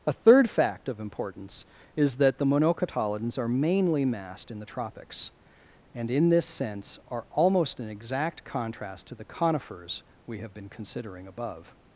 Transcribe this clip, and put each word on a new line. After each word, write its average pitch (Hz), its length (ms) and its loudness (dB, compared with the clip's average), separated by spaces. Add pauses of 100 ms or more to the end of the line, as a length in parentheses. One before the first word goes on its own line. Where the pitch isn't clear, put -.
A 143 40 2
third 240 380 8
fact 143 400 0
of 110 100 -6
importance 101 640 -8 (320)
is 143 200 2
that 165 240 4
the 143 60 2
Monocotyledons 131 920 2
are 120 100 -2
mainly 156 560 2
massed 98 460 -4
in 107 100 -10
the 107 60 -10
tropics, - 640 -10 (640)
and 117 160 -6
in 147 200 4
this 170 160 6
sense 104 520 -6 (120)
are 120 220 -8
almost 180 480 2
an 113 80 -8
exact 117 560 -6
contrast 113 640 -6
to 120 80 -12
the 110 100 -14
Conifers 127 760 -2 (240)
we 113 140 -8
have 101 140 -10
been 98 160 -12
considering 101 580 -10
above. 95 480 -10 (200)